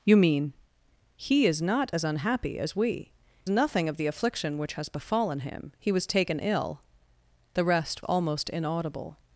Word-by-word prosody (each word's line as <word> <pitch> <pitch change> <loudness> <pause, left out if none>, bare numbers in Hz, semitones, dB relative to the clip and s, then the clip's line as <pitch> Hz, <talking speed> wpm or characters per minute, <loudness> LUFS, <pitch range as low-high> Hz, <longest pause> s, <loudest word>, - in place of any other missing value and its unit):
"You 215 0 +9
mean" 150 -6 +4 0.6
"He 280 0 +3
is 160 -1 +3
not 235 +7 +1
as 165 0 0
unhappy 155 - -1
as - - -4
we. 220 +1 -1 0.4
Nothing 205 - +2
of 155 -1 -3
the 155 -2 -1
affliction 155 -2 -2
which 150 0 -4
has 150 0 -6
befallen 170 - -1
him. 140 +1 -10
He 205 - 0
was 185 -2 +1
taken 180 -6 +2
ill" 195 - -2 0.7
The 180 - +2
rest 170 -4 +1
almost 165 -5 0
inaudible. 160 -1 -4
170 Hz, 160 wpm, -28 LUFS, 150-210 Hz, 0.7 s, You